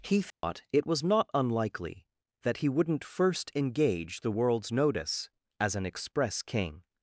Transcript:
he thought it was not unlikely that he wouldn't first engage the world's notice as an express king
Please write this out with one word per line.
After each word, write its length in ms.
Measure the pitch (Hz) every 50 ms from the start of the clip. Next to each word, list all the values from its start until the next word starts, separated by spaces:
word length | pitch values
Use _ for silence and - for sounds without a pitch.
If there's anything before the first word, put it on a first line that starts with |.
he 200 | - - 196 208
thought 420 | 185 - _ _ - 85 - - _ _ -
it 120 | 147 147
was 180 | 151 165 139 143
not 260 | 180 208 220 - _ -
unlikely 720 | 143 131 120 113 113 110 110 - - 87 85 87 92 _ _ _ _ _ _ _ _ _
that 140 | 120 117
he 120 | - - 143
wouldn't 340 | 131 151 170 160 160 139 -
first 480 | - - - 180 185 175 - - - _
engage 680 | 143 143 131 113 147 156 127 92 85 82 80 - -
the 100 | - 117
world's 420 | 101 110 120 123 117 117 104 -
notice 580 | 117 127 147 151 117 82 76 - - - - - _ _ _ _ _ _
as 160 | 104 104 90
an 100 | 101 95
express 560 | 90 - - - - _ 147 135 104 - -
king 420 | - - - 110 95 82 76 87 _ _ _ _